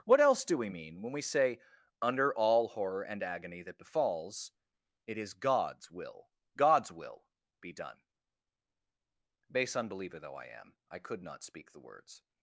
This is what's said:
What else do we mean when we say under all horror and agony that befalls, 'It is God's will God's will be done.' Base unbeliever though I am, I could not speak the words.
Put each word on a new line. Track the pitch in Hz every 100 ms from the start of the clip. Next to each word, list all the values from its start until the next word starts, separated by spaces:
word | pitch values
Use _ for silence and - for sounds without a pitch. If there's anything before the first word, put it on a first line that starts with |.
What | - 277
else | 285 254
do | - 156
we | 107
mean | 90 80 85
when | 113
we | 147
say | 139 147 131 117 _ _ _ _
under | 117 131 139
all | - 110 117 113
horror | 110 95 95
and | 98 104
agony | 92 87 87 87
that | 87 -
befalls, | 85 160 127 82 87 - - _ _ _ _ _ -
'It | 110
is | 104
God's | - 135 127 78 65 -
will | 87 69 50 - _ _ -
God's | 143 - 101
will | 82 67 57 _ _ _ _
be | 90
done.' | 80 73 57 _ _ _ _ _ _ _ _ _ _ _ _ _ _ _
Base | 127 127
unbeliever | 127 113 95 92 82
though | 73
I | 67
am, | 62 57 98 _ _
I | 90
could | - 110
not | 85 69
speak | - 80 -
the | 76
words. | 62 50 - - _ _